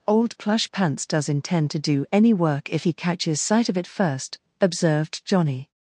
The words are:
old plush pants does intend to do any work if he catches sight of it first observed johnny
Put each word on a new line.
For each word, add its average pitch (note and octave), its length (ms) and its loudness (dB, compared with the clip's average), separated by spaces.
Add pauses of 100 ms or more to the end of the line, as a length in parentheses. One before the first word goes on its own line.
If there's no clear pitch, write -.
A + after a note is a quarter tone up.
old A3 320 0
plush G#3+ 340 -2
pants F3 340 -2
does D#3 240 -2
intend D3 420 0
to D#3+ 80 -4
do C#3+ 320 0
any A3 220 6
work D#3 360 0
if D#3+ 140 -4
he E3 100 2
catches E3+ 460 -2
sight A3+ 300 0
of F#3 80 -2
it F3 100 -4
first D3 520 -4 (200)
observed D#3+ 680 0
johnny D3 440 0 (140)